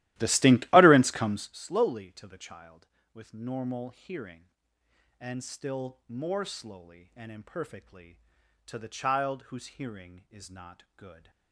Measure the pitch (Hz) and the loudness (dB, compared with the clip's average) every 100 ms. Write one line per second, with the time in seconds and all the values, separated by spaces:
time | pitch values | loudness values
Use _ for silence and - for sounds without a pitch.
0 | _ _ 113 - 135 120 - 180 180 143 | _ _ 0 8 10 10 8 8 10 10
1 | 123 - 110 101 - - - 185 233 113 | 6 0 -2 -2 -8 -16 -6 0 0 -2
2 | 95 - 101 92 - 85 82 82 _ _ | -12 -18 -20 -20 -18 -18 -18 -20 _ _
3 | _ 113 110 110 120 131 127 123 123 - | _ -20 -18 -12 -8 -6 -4 -6 -8 -14
4 | - 175 98 82 90 _ _ _ _ _ | -12 -10 -10 -16 _ _ _ _ _ _
5 | _ _ 123 127 - - 143 135 131 131 | _ _ -8 -8 -10 -10 -6 -6 -8 -12
6 | - 120 160 196 190 - 110 95 85 85 | -12 -8 -4 -4 -4 -10 -12 -16 -18 -20
7 | 90 120 113 107 104 - 151 101 - 95 | -20 -16 -14 -14 -10 -8 -8 -10 -18 -20
8 | 85 85 _ _ _ _ - 120 107 - | -20 -20 _ _ _ _ -14 -12 -10 -4
9 | 135 135 139 135 123 127 - - 131 104 | 0 2 0 -4 -10 -12 -12 -10 -10 -10
10 | 90 90 _ 107 92 92 87 90 - - | -16 -20 _ -20 -16 -14 -16 -18 -20 -20
11 | 98 82 82 _ _ | -20 -20 -20 _ _